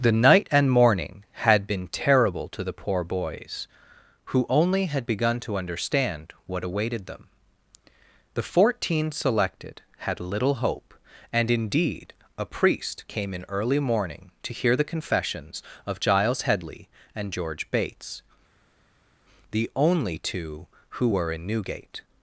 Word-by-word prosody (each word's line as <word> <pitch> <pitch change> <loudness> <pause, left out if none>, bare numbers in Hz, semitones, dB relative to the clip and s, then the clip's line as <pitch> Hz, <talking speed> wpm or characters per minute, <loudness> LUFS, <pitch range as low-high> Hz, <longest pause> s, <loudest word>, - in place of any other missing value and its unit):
The 115 -2 +4
night 195 +10 +9
and 145 -2 +5
morning 105 -5 +4
had 105 -3 +4
been 95 -3 -3
terrible 120 -2 +3
to - - -5
the - - -5
poor 95 -3 -2
boys, 90 +2 -5 0.6
who 130 -2 +1
only 185 +4 +3
had 140 -6 -3
begun 115 +1 0
to 105 -4 -3
understand 90 - -2
what 90 -1 -5
awaited 105 +3 -3
them. - - -13 1.1
The - - -1
fourteen 175 -6 +2
selected 110 -10 -1 0.2
had - - -4
little 105 +10 0
hope, 120 -2 -4 0.4
and 115 0 +2
indeed 120 - 0 0.2
a - - -5
priest - - 0
came 100 -2 -4
in 90 -1 -7
early 110 +8 0
morning 110 - -2
to - - -6
hear 125 0 +3
the 150 +3 -1
confessions 160 -2 -3 0.2
of - - -6
Giles 105 +6 +3
Headley 85 -6 -2 0.3
and 105 -1 -5
George 80 -4 -5
Bates, - - -3 1.3
the 110 +2 -1
only 145 - +2
two 80 -1 -6 0.3
who 125 - +1
were 90 -7 0
in 80 +1 -7
Newgate. 110 0 -6
110 Hz, 140 wpm, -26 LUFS, 95-130 Hz, 1.3 s, night